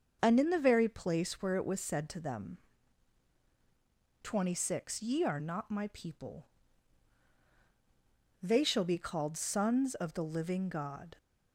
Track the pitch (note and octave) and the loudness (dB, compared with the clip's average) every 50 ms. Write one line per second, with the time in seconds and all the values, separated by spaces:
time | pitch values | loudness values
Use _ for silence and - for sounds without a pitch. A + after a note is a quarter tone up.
0 | _ _ _ _ - A#3 A#3 B3 C#4+ E4 F4+ E4+ C4+ C4 A#3 A3+ A3+ A3 - - | _ _ _ _ 4 6 8 8 6 6 4 4 6 6 6 6 4 2 0 -4
1 | - F#3 E3 E3 F3+ - - - - F#3+ F#3 F#3+ - - F#3+ F#3 - - E3+ D3 | -2 0 2 2 0 -2 -4 -4 -2 0 0 0 0 -2 -4 -4 -4 -4 -4 -4
2 | D#3 D3+ - E3 D#3+ D3 B2 G#2+ G2 - F3+ - - _ _ _ _ _ _ _ | -4 -4 -10 -8 -8 -6 -6 -6 -8 -10 -12 -14 -18 _ _ _ _ _ _ _
3 | _ _ _ _ _ _ _ _ _ _ _ _ _ _ _ _ _ _ _ _ | _ _ _ _ _ _ _ _ _ _ _ _ _ _ _ _ _ _ _ _
4 | _ _ _ _ - - - G#3 F3+ F3+ F3 - - - F3+ C#3+ - - - - | _ _ _ _ -10 -4 -2 0 0 0 -2 -2 -2 -2 -2 -4 -4 -8 -10 -6
5 | G#3+ A#3 C4 D#4 F4+ B3 D3+ C#3+ D3 D#3+ E3+ F#3 - - G#3 G3+ G#3 G#3 - - | -4 -2 0 2 2 0 0 -2 -4 -4 -6 -6 -6 -6 -4 -4 -4 -6 -8 -10
6 | - E3 D3+ _ - - - D#3+ - _ _ _ _ _ _ _ _ _ _ _ | -12 -12 -10 _ -12 -12 -12 -14 -18 _ _ _ _ _ _ _ _ _ _ _
7 | _ _ _ _ _ _ _ _ _ _ _ _ _ _ _ _ _ _ _ _ | _ _ _ _ _ _ _ _ _ _ _ _ _ _ _ _ _ _ _ _
8 | _ _ _ _ _ _ _ _ - F3 A3+ C4 D4+ - - A#3 F3+ F3 F3 F3 | _ _ _ _ _ _ _ _ -2 2 4 4 4 4 2 2 2 2 0 -2
9 | - - - D#3+ D3 D3+ D#3+ - - - - G#3 G3+ A3+ A#3+ C4 C4+ C4 - - | -2 -4 -2 -2 -2 -2 -4 -4 -6 -2 0 2 2 4 2 2 2 0 -2 -4
10 | F3 D#3+ - F#3+ D#3+ D#3 D#3 E3 E3 F3 F#3 F#3 F#3+ F#3 F3 D#3 C#3+ C#3+ C#3 - | -6 -4 -4 -4 -4 -2 -2 -4 -2 -2 -2 -2 -2 -2 -4 -4 -6 -6 -8 -10
11 | - E3 - _ _ _ _ _ _ _ | -14 -16 -18 _ _ _ _ _ _ _